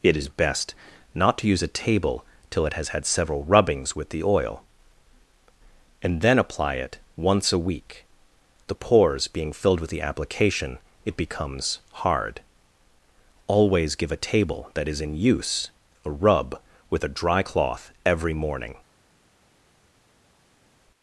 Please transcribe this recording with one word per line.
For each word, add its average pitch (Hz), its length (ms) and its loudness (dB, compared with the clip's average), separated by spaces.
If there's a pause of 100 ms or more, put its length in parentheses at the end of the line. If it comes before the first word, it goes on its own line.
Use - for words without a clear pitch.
It 80 140 6
is 71 100 -6
best - 460 -4 (400)
not 95 260 2
to 110 80 -2
use 95 140 2
a 87 60 -4
table 80 580 -2 (240)
till 82 160 0
it 73 80 -4
has 78 160 -8
had 78 160 -6
several 78 380 -2
rubbings 82 520 2
with 76 140 -8
the 80 140 -6
oil, 78 400 0 (1400)
and 87 200 0
then 120 180 6
apply 73 360 -2
it 65 220 -8 (180)
once 95 380 2
a 92 60 2
week. - 460 -6 (600)
The 101 80 -6
pores 87 520 4
being 78 260 -6
filled 92 260 2
with 80 100 -8
the 78 120 -6
application 76 760 -2 (260)
it - 120 -6
becomes 71 600 -6 (120)
hard. 64 500 -2 (1040)
Always 95 480 4
give 80 160 -4
a 80 60 -4
table - 560 -2
that 76 140 -4
is 76 140 -6
in 76 140 -6
use 101 540 0 (360)
a 76 60 -6
rub 73 460 2 (320)
with 82 140 0
a 80 60 -4
dry 85 340 0
cloth - 500 -2 (140)
every 85 280 2
morning. 69 420 -6 (2250)